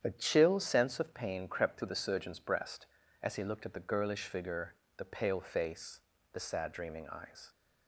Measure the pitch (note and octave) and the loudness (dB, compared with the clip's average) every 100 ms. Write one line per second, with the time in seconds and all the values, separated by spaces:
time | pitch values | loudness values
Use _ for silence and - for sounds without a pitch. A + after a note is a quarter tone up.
0 | A#2 - - D#3 E3 G3 - B2+ C3 - | -2 -2 4 8 8 8 4 4 4 0
1 | D#3 - A2 F#2 F#2 - G#2+ - G2+ G2 | -4 -2 -4 -2 -4 2 2 2 -4 -2
2 | - F#2+ F#2+ F2 - F#2 - - - _ | 0 -2 -2 -10 -2 -2 -2 -12 -18 _
3 | _ _ G#2 - G2+ G#2+ - F#2+ E2+ G#2 | _ _ -4 -2 -4 -4 -6 -10 -2 0
4 | G#2 G2+ - F#2+ F2+ E2+ E2+ - _ - | 0 -4 -4 -6 -4 -4 -6 -12 _ -12
5 | - - G#2+ F#2+ - - E2 E2 - - | -12 -2 0 0 -2 -2 -2 -4 -14 -16
6 | _ _ _ F#2 - F2 D#2 D#2+ E2 D#2+ | _ _ _ -10 -6 -4 -4 -6 -8 -8
7 | C#2+ D#2+ - - - _ _ _ | -10 -10 -12 -18 -20 _ _ _